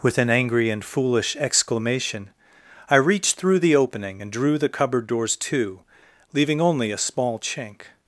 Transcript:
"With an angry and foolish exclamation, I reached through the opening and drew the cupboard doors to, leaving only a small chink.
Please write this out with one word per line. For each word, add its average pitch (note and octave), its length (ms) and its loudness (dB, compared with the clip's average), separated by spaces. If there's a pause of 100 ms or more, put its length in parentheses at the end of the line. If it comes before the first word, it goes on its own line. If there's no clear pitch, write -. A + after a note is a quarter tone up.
"With B2 160 2
an A#2+ 120 2
angry A#2 400 2
and G#2+ 140 -4
foolish B2 520 -2
exclamation, A#2 920 -2 (600)
I C#3+ 60 6
reached F3 400 4
through F#3 240 2
the D#3+ 160 4
opening G2+ 480 -2
and G#2 100 -12
drew C#3 260 0
the D3 120 0
cupboard B2 380 0
doors A#2 300 -2
to, G#2 440 -4 (520)
leaving D3 280 0
only C#3+ 300 2
a G2+ 60 -6
small B2 400 -4
chink. A2 440 -10 (260)